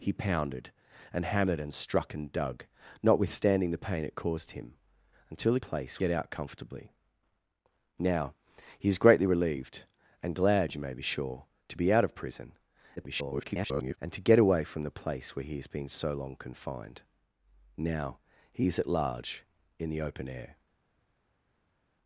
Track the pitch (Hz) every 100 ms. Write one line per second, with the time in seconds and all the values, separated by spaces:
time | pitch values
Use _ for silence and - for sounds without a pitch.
0 | - - 101 85 73 64 - _ _ -
1 | - 87 87 101 95 80 73 - - 85
2 | - 76 76 78 71 62 - _ - -
3 | 110 85 95 - 104 98 90 85 - 85
4 | 78 - 85 80 - - 55 71 _ _
5 | _ _ _ 80 113 127 - 76 65 -
6 | 90 82 - - 73 - 57 67 - _
7 | _ _ _ _ _ _ _ _ _ -
8 | 90 85 69 - _ - - - 101 92
9 | 117 92 92 87 85 71 65 - - _
10 | _ _ 87 82 98 101 82 76 69 64
11 | - - 67 64 - _ - 87 87 110
12 | 104 - 67 - 57 _ _ _ - -
13 | - - 69 69 - 85 101 71 65 -
14 | 85 - 95 113 101 87 76 78 76 -
15 | 80 67 - - 71 73 - 76 71 -
16 | 78 71 67 65 - 64 - 64 55 60
17 | _ _ _ _ _ _ - - 82 80
18 | 69 - _ _ _ - 90 - - 82
19 | 71 60 - - _ _ _ _ 82 78
20 | 76 - 67 64 60 - _ _ _ _
21 | _ _ _ _ _ _ _ _ _ _